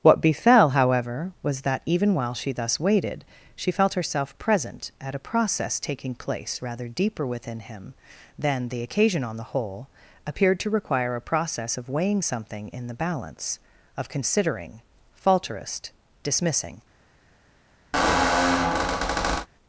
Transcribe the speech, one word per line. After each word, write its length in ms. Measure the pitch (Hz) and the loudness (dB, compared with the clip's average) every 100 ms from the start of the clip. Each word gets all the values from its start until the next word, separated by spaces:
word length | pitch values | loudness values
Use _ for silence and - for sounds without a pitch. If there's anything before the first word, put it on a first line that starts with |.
What 200 | 160 - | 8 8
befell, 480 | 160 151 233 247 151 | 4 4 8 8 8
however, 640 | 135 127 127 120 123 180 - | 6 4 2 0 -6 -6 -4
was 180 | 147 135 | -4 -2
that 220 | 135 131 | -2 -2
even 300 | - 170 208 | 0 2 4
while 180 | 170 120 | 2 0
she 180 | 123 139 | -2 -4
thus 280 | 123 117 - | -4 -4 0
waited 440 | 170 214 120 71 - - - | 2 2 0 -8 -14 -20 -20
she 140 | - - | -4 -2
felt 240 | - 196 | 2 2
herself 420 | - 165 147 139 - | 2 -2 -2 -4 -4
present 520 | - 202 113 98 - _ | 0 0 0 -10 -14 _
at 140 | 135 | -8
a 60 | 135 | -8
process 600 | - 226 220 - 104 - | -2 0 0 -2 -4 -4
taking 360 | - 139 131 | -4 -4 -6
place 440 | 123 - 101 - - | -6 -4 -6 -6 -8
rather 260 | 123 120 120 | -6 -6 -8
deeper 400 | 120 208 - 135 | -2 -2 0 -4
within 320 | 120 - 113 | -4 -6 -10
him 340 | 104 107 98 - - - - - | -10 -12 -14 -18 -20 -20 -20 -4
than 300 | 143 131 123 | -2 0 -2
the 120 | 123 | -4
occasion, 420 | 120 - 220 175 | -4 2 2 2
on 140 | 120 113 | -4 -6
the 140 | 113 | -4
whole, 360 | 139 107 98 135 - - - | -4 -4 -8 -12 -20 -20 -12
appeared 340 | - - 190 185 | -10 2 2 2
to 120 | 214 | 0
require 440 | 208 - 131 123 | -4 0 -2 0
a 60 | 120 | -4
process 560 | - 160 165 - 117 - | -2 -2 -2 -4 -6 -6
of 120 | 123 | -4
weighing 340 | 143 190 208 | -2 0 0
something 480 | - 120 110 107 104 | -2 -4 -6 -10 -10
in 180 | 127 120 | -10 -10
the 60 | |
balance, 680 | 117 165 156 82 - - - _ _ _ - | -4 -4 -4 -6 -10 -10 -10 _ _ _ -8
of 100 | 127 | -4
considering, 720 | 143 - - 170 107 82 117 _ _ _ - | -4 0 0 0 -2 -8 -16 _ _ _ 0
falterest, 720 | 196 185 - 104 - - - _ _ _ | 4 4 2 -10 -8 -12 -12 _ _ _
dismissing. 560 | 143 - 170 - 87 - _ _ _ _ _ _ _ _ _ _ _ - - - - 262 262 262 262 269 - - - - 62 - - _ | -4 0 0 0 -6 -14 _ _ _ _ _ _ _ _ _ _ _ 0 2 4 4 2 2 2 0 0 -2 -2 -2 0 0 -2 -6 _